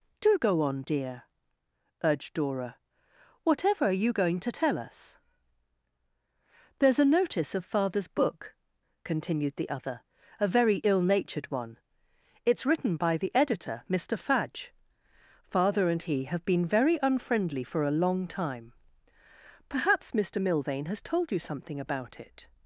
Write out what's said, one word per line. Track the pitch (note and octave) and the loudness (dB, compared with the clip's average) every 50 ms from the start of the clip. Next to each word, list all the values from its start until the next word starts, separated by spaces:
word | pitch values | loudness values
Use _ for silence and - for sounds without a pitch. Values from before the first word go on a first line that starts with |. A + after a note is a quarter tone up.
| _ _ _ _ | _ _ _ _
'Do | - G#4+ G#4+ | 4 4 4
go | E4 - G#3+ F#3 D#3 | 4 4 2 2 2
on, | D3+ C#3 C3+ C3+ | 2 0 0 -4
dear,' | C3+ - D#3 C#3+ C3+ B2+ B2+ B2 - _ _ _ _ _ _ _ _ _ _ _ _ _ _ _ - | -2 -2 -2 -2 -2 -4 -10 -12 -16 _ _ _ _ _ _ _ _ _ _ _ _ _ _ _ 0
urged | D#3+ D3+ C#3+ - - _ | 0 0 0 -4 -8 _
Dora. | E3 D3 C#3 C3+ C3 B2 A#2+ - _ _ _ _ _ _ _ _ _ - _ _ _ _ | -4 -2 -2 -2 -4 -6 -8 -10 _ _ _ _ _ _ _ _ _ -20 _ _ _ _
'Whatever | E4 D4+ - - G4 G#4 - - | 2 2 4 2 0 2 2 2
are | G3 F#3+ F#3+ | 0 2 2
you | G#3 A#3+ A#3 | 0 0 0
going | - F#3 E3+ F3 F3+ | 2 0 0 0 -2
to | - A#3+ | -4 -6
tell | - - E4 D4+ G3+ | -4 0 0 0 0
us?' | C3 A2+ B2 - - - - - _ _ _ _ _ _ _ _ _ _ _ _ _ _ _ _ _ _ _ _ _ _ _ _ _ _ _ _ - _ _ _ _ | -2 -6 -8 -14 -18 -20 -20 -20 _ _ _ _ _ _ _ _ _ _ _ _ _ _ _ _ _ _ _ _ _ _ _ _ _ _ _ _ -20 _ _ _ _
'There's | C#4 C4+ B3 C#4+ | 4 4 6 6
a | D4 | 6
notice | C#4 D4 F4 F#4+ - - F#3 D3+ - - | 6 6 4 2 0 0 -4 -4 -2 -4
of | F#3 F3 | -6 -6
father's | _ - G#3 G3 F#3+ - G3+ F#3 | _ 0 0 0 2 0 -2 -4
book,' | - _ - C4+ D#3+ - _ - - _ _ _ _ _ _ _ _ _ _ _ | -2 _ 0 0 0 0 _ -18 -18 _ _ _ _ _ _ _ _ _ _ _
continued | - E3 D#3 - - E3 D3+ D3 C#3+ - | -4 -4 -2 -2 -2 -2 0 -2 -2 -2
the | - D#3 - | -4 -6 -6
other, | C#3 B2+ - C#3 B2 A2+ _ _ _ _ _ - - _ | -6 -6 -6 -8 -10 -10 _ _ _ _ _ -20 -4 _
'a | G#3 | -2
very | F#3+ F#3 A#3+ A#3+ A3+ G#3 - - | 2 4 4 4 4 2 2 2
ill | G#3 G3 F#3 | 2 2 4
natured | F3+ F3+ G3 G3+ - - - D#3 - - | 4 4 2 2 0 -4 -8 -8 -6 -4
one; | C#3 B2+ A#2+ A2+ A2+ _ _ _ _ _ _ _ _ _ _ _ _ _ _ | -6 -6 -6 -8 -12 _ _ _ _ _ _ _ _ _ _ _ _ _ _
it's | A#3 A#3+ - - | 0 0 0 0
written | B3+ D#4+ D#4 - G#3 E3+ | 0 0 0 0 -2 0
by | D3+ F3 E3 E3 | 0 0 0 0
the | D#3 - - - | 0 -2 0 2
editor, | B3 D4 - - F3 - - A2+ A#2 - - | 2 2 2 0 -6 -4 -10 -10 -10 -4 -4
Mister | F3+ F3+ - - A3+ | -4 -4 -2 -4 -6
Fadge. | - - - C#4 A#3 D3+ - - - - - _ _ _ _ _ _ _ _ _ - - _ - _ _ | -6 -2 0 0 0 0 -4 -8 -14 -14 -14 _ _ _ _ _ _ _ _ _ -20 -20 _ -20 _ _
Father | _ - F#3 F3+ G3+ F#3+ G3+ F#3+ E3+ | _ 0 2 2 2 2 2 2 2
and | E3+ E3 - | 0 0 -2
he | - D3+ C3 C3 | -2 -2 -2 -2
have | B2+ E3 E3 _ | -4 -6 -4 _
been | - F3+ F3 F3 | 0 2 2 2
very | D#3+ G#3+ G#3+ B3+ D#4 E4+ D4 | 2 2 2 4 4 2 2
unfriendly | - C4+ C4 B3 - - A#3+ A3 F#3+ E3+ D3 C3+ B2 | 0 0 0 -2 -2 -2 -2 0 0 -2 -2 -4 -6
for | - - E3 D3 | -4 -2 -2 0
a | C#3+ D3 | 0 2
long | D#3 F3+ F3+ F#3 F#3 F#3 | 2 2 0 0 -2 -4
time. | E3+ - - F3+ D3 B2+ A#2+ A#2 A#2 - _ _ - _ _ _ _ _ _ _ - - - - - - - _ _ | -6 -4 -4 -4 -4 -4 -8 -12 -18 -20 _ _ -20 _ _ _ _ _ _ _ -20 -20 -20 -20 -20 -20 -20 _ _
Perhaps | - C4 - F#4+ G4+ - - - - | -6 -2 2 2 0 0 -2 -2 -2
Mister | A3 G3 - - - | -2 -2 0 -2 -2
Milvain | F#3+ F#3 E3+ D3+ C3+ - C3+ C#3 D3+ | 0 2 0 0 0 -2 -4 -4 -4
has | D#3 G#3 - | -4 -6 -6
told | - - - F4 F4 - | -6 -4 -2 -2 -2 -2
you | A3+ E3 | -4 -4
something | - - D3+ B2+ - - D3 C#3+ | -4 -4 -8 -8 -8 -8 -8 -8
about | C3+ - C#3+ C3+ B2 - - - | -4 -4 -4 -4 -4 -10 -14 -16
it? | A#2+ - _ - - _ _ _ _ | -16 -18 _ -20 -20 _ _ _ _